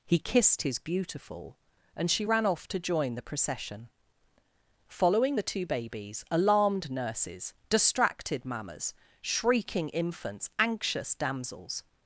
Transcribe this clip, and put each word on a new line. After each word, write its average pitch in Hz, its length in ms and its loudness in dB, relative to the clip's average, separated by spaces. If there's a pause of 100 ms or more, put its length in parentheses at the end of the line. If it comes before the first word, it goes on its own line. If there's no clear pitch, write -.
He 170 140 4
kissed - 440 4
his 131 160 -2
beautiful, 170 760 -6 (380)
and 170 140 0
she 214 160 0
ran 220 220 2
off 180 240 0
to 190 100 -2
join 156 360 0
the 120 60 -6
procession 117 680 -4 (1000)
following 233 480 4
the 208 80 0
two 185 240 -4
babies, 113 640 -6
alarmed 196 580 4
nurses, 113 640 -4 (160)
distracted - 760 2
mammas, 110 480 -6 (280)
shrieking 214 680 0
infants, 170 680 -4
anxious 220 560 -2
damsels. 131 680 -6 (240)